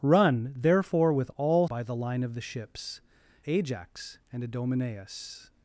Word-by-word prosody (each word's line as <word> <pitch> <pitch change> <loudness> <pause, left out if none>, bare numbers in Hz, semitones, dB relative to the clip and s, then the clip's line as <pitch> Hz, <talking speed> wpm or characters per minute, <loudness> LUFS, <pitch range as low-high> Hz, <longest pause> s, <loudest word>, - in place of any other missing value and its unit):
Run, 140 - +5
therefore, 165 +3 +4
with 130 -2 -1
all 165 +5 +4
by 120 -2 -5
the 120 +1 -6
line 120 +1 -3
of 120 -2 -5
the 120 - -8
ships, 115 -1 -10 0.5
Ajax 405 - -4
and 120 -1 -7
Idomeneus. 120 -4 -6
130 Hz, 140 wpm, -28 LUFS, 120-165 Hz, 0.5 s, Run